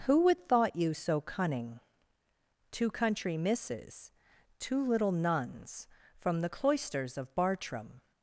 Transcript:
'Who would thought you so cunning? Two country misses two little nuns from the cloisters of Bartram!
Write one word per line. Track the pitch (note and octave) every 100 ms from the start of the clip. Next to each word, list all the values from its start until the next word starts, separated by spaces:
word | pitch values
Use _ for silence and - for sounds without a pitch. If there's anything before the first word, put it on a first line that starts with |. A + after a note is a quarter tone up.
'Who | - D4
would | F4+ F4 -
thought | A#3+ A3+
you | F3 E3
so | D#3 - D3+
cunning? | - - F3 C3 A#2 A#2 _ _ _ _ _ _ _ _ _
Two | - A#3
country | - A3+ G#3 F#3+ D#3+
misses | F3 A#3+ - A2+ - - - _ _ _ _ _
two | - C4+
little | C4 A3+ G#3
nuns | E3+ E3+ D#3+ B2 - - - - - - -
from | F#3 E3
the | E3+
cloisters | - C#4 D4 - C#3 B2+ -
of | B2+
Bartram! | - F#3 F#3+ - A#2 A2 B2+ _ _